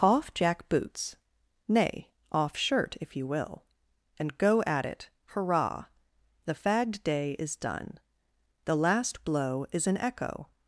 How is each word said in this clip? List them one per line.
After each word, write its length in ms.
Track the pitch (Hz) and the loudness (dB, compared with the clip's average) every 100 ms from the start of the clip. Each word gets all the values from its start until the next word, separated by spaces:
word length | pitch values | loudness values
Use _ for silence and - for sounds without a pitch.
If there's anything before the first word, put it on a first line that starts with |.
Off 300 | 190 254 - | 6 4 0
jack 340 | - 170 175 - | 0 0 0 0
boots; 480 | 156 - - - - _ _ _ _ - | 0 0 -8 -12 -12 _ _ _ _ 2
nay, 440 | 220 180 - - _ _ | 2 2 -2 -16 _ _
off 260 | 156 147 - | -2 -2 -2
shirt, 400 | - 262 - - | 0 0 -2 -8
if 160 | 156 | -10
you 120 | 135 131 | -8 -4
will, 380 | 147 - - _ _ _ _ _ _ | -4 -4 -10 _ _ _ _ _ _
and 180 | 151 - | -6 2
go 240 | 202 226 | 4 4
at 200 | 185 147 | 2 -2
it. 280 | 123 - - _ | -2 -8 -16 _
Hurrah! 600 | _ 208 180 170 123 - - _ _ _ _ _ | _ -4 2 2 2 -4 -12 _ _ _ _ _
the 100 | - | -6
fagged 500 | 151 202 220 240 208 | -2 2 2 0 -2
day 300 | - 147 143 | -2 0 -2
is 240 | - 151 - | -4 -6 -4
done: 420 | - 76 - - _ _ _ _ _ _ | -4 -4 -8 -14 _ _ _ _ _ _
the 120 | - 156 | -2 2
last 480 | 165 214 247 - | 4 2 -2 -6
blow 420 | - 147 135 131 139 | -2 0 0 -2 -4
is 160 | 175 196 | -2 0
an 80 | 190 | 0
echo. 540 | 247 - - - - _ | -2 -4 -6 -6 -14 _